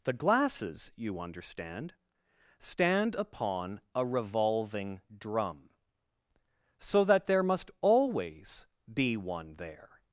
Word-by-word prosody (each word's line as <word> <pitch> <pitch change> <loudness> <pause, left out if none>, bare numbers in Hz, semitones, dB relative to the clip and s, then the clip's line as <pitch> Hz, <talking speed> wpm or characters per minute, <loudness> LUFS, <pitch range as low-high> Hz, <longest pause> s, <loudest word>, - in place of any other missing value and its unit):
The 130 - 0
glasses, 225 - +1
you 105 -6 -6
understand, 85 - -10 0.7
stand 195 +5 +2
upon 100 - -4
a 125 0 +1
revolving 110 -4 -1 0.2
drum, 105 -9 -4 1.1
so 200 0 +4
that 195 -1 +5
there 190 -1 +4
must 185 -2 0
always 210 - +2 0.2
be 120 -1 +1
one 85 -5 -8
there. 80 -2 -15
110 Hz, 100 wpm, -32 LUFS, -, 1.1 s, that